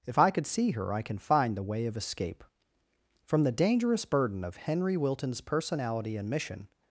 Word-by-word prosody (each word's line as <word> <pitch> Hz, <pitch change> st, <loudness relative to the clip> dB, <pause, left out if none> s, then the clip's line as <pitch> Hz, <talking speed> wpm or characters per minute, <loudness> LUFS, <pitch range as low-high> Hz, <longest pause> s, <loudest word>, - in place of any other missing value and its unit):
If 125 Hz, -, -8 dB
I 190 Hz, -, +9 dB
could 170 Hz, -6 st, -2 dB
see 230 Hz, +4 st, +2 dB
her 135 Hz, -, -4 dB
I 105 Hz, -, -1 dB
can 110 Hz, -1 st, -6 dB
find 130 Hz, 0 st, +3 dB
the 100 Hz, -, -5 dB
way 105 Hz, +3 st, -3 dB
of 115 Hz, -1 st, -4 dB
escape 110 Hz, -5 st, -5 dB, 0.8 s
from 155 Hz, -1 st, +3 dB
the 130 Hz, -, +3 dB
dangerous 230 Hz, -, +3 dB
burden 125 Hz, -, 0 dB
of 90 Hz, +3 st, -8 dB
Henry 180 Hz, -, 0 dB
Wilton's 135 Hz, -4 st, -2 dB
personality 115 Hz, -9 st, -2 dB
and 105 Hz, 0 st, -6 dB
mission. 110 Hz, -8 st, -4 dB
130 Hz, 190 wpm, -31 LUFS, 110-160 Hz, 0.8 s, I